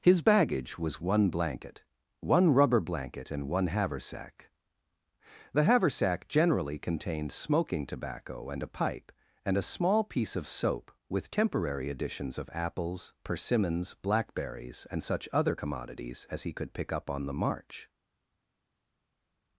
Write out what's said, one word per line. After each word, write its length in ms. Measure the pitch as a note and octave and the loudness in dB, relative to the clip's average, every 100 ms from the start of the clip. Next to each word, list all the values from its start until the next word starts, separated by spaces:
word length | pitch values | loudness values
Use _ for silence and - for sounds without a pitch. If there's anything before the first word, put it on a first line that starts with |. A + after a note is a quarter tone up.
His 220 | F3+ F#3 | 6 6
baggage 560 | C#3+ G#3 C#3 C#2 B1+ - | 6 6 4 0 -4 -2
was 240 | D#2+ - | -2 -2
one 260 | F2 G#2+ G2+ | 2 4 4
blanket, 540 | E2+ E2 B1+ - - _ _ _ _ | 4 -2 -2 -10 -16 _ _ _ _
one 320 | D#2+ D3 F3+ | 2 6 6
rubber 260 | C3 C#3+ A#2 | 6 6 4
blanket, 500 | E2+ D#2+ C2 C2+ C2 | 2 -4 -4 -8 -6
and 200 | D2 C#2 | -4 0
one 160 | F2+ F#2 | 0 2
haversack. 840 | G2+ F#2 C2+ - G#1+ - - - _ _ _ _ _ _ _ - - - | 0 0 -4 -8 -10 -12 -18 -20 _ _ _ _ _ _ _ -20 -20 -2
The 120 | D3 | 2
haversack 640 | D3+ A#3+ F3+ - G2+ F2 - | 4 6 4 2 0 0 0
generally 480 | D3 F3 A2 D2 D2+ | 2 4 2 0 -4
contained 560 | - E2+ G2 D#2 D2+ | -2 -2 -2 -2 -4
smoking 520 | - - D3 E3 D#2+ C2+ | -6 0 0 2 -2 -4
tobacco 640 | C#2 C2+ A1+ - B1 B1+ | -6 -8 -10 -10 -10 -6
and 120 | C#2+ | -6
a 60 | D2 | -6
pipe, 440 | - C#3+ B1+ - _ _ _ | -2 -2 -2 -14 _ _ _
and 140 | G2+ G2 | -2 0
a 140 | - | -2
small 320 | - F3 G#3+ | -2 2 2
piece 340 | G#3+ - A2 F#2+ | 0 -2 -2 -2
of 100 | D#2 | -6
soap, 420 | - A2+ B1 - _ _ | -2 -2 -2 -8 _ _
with 200 | F#2+ - | -4 -2
temporary 600 | - G#3+ A2+ D#2 C#2 C#2 | 0 0 0 -2 -2 -4
additions 480 | C2+ C#2+ - C#2 B1+ | -4 -4 -4 -6 -4
of 120 | C#2 | -6
apples, 580 | E2 E2+ - E2+ F2+ - _ | -4 -4 -2 -4 -6 -10 _
persimmons, 680 | - F2 - A#2+ F#2 E2+ F2+ - | -6 -4 0 2 2 0 -2 -6
blackberries, 880 | G2 A2 - - C#2 A#1+ B1 - - | 0 0 0 -6 -6 -8 -10 -12 -8
and 140 | E2+ | -6
such 240 | - F2+ - | -2 -4 0
other 220 | C#3+ D#3 | 0 0
commodities 760 | - D2 C2+ A#1+ - A#1+ B1+ - | -2 -4 -4 -6 -10 -10 -10 -10
as 140 | D#2 | -6
he 100 | F2 | -6
could 220 | - D2+ | -6 -8
pick 180 | - D#2+ | -6 -4
up 160 | D#2 - | -4 -4
on 160 | C#2+ | -4
the 80 | C#2 | -4
march. 560 | C#2+ A#2 - _ - - _ _ _ _ _ _ _ _ _ _ _ _ _ _ _ _ | -2 -2 -2 _ -20 -20 _ _ _ _ _ _ _ _ _ _ _ _ _ _ _ _